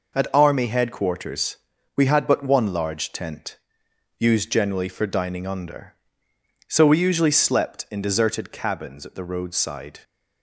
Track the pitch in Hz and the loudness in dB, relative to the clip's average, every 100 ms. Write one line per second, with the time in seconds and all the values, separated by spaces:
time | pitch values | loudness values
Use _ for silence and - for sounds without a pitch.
0 | _ 135 135 139 147 139 120 123 120 - | _ -4 2 4 4 4 0 0 -2 0
1 | 92 87 80 69 - - _ _ _ - | -2 -2 -6 -6 -6 -8 _ _ _ 0
2 | 135 147 139 143 135 135 107 87 80 80 | 4 4 4 2 4 2 2 -2 -4 -4
3 | - - 82 78 - - _ _ _ _ | -8 -6 -8 -8 -14 -18 _ _ _ _
4 | _ _ 117 113 - 113 101 95 92 - | _ _ 2 2 2 0 0 -2 -4 -4
5 | 104 98 90 90 92 95 85 - 98 _ | -2 -2 -2 -4 -6 -6 -8 -12 -18 _
6 | _ _ _ _ _ _ _ - 151 160 | _ _ _ _ _ _ _ 4 6 6
7 | 180 165 160 143 - 120 87 - - 101 | 2 2 2 2 2 0 0 -8 -10 -6
8 | 101 98 110 - 95 - 107 95 73 69 | -2 0 0 0 -10 -6 -6 -4 -8 -12
9 | - - 90 90 90 - - 71 71 - | -14 -10 -6 -6 -4 -4 -6 -8 -12 -16
10 | _ _ _ _ | _ _ _ _